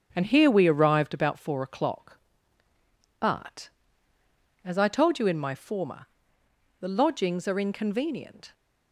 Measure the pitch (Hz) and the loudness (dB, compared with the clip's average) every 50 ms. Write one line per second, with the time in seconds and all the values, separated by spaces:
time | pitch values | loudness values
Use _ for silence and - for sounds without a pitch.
0 | _ _ - 175 180 214 240 302 311 294 214 202 185 165 151 143 156 151 151 151 | _ _ -4 -4 -2 2 4 4 6 6 6 6 6 4 4 4 4 4 4 2
1 | 147 - - 139 156 147 143 - - - 147 131 131 - - - 156 131 95 - | 0 -2 -4 -4 -4 -4 -4 -6 -8 -6 -6 -6 -6 -8 -6 -4 -4 -4 -4 -6
2 | _ - - _ _ _ _ _ _ _ _ _ _ _ _ _ _ _ _ _ | _ -20 -20 _ _ _ _ _ _ _ _ _ _ _ _ _ _ _ _ _
3 | _ _ _ _ - 208 120 - - - _ - - - _ _ _ _ _ _ | _ _ _ _ -2 -2 -2 -4 -8 -18 _ -20 -20 -20 _ _ _ _ _ _
4 | _ _ _ _ _ _ _ _ _ _ _ _ _ 185 175 196 202 208 - - | _ _ _ _ _ _ _ _ _ _ _ _ _ -6 -2 0 0 0 2 2
5 | 302 349 320 - 233 190 170 156 143 135 135 - - - 220 196 175 131 98 87 | 2 2 2 0 0 0 0 0 -4 -6 -8 -10 -10 -10 -6 -6 -6 -8 -8 -14
6 | - _ _ _ _ _ _ _ _ _ _ _ _ _ _ _ 185 185 190 202 | -18 _ _ _ _ _ _ _ _ _ _ _ _ _ _ _ -10 -6 0 2
7 | 269 330 285 - 202 180 175 180 - 208 185 202 202 202 196 - 214 208 190 233 | 2 2 2 0 -2 -2 -2 -2 -4 -2 -2 -2 -2 -4 -4 -4 -4 -2 -2 -2
8 | 285 339 269 165 - - - - - - _ _ _ _ _ _ _ _ | -4 -4 -8 -10 -12 -16 -20 -20 -20 -20 _ _ _ _ _ _ _ _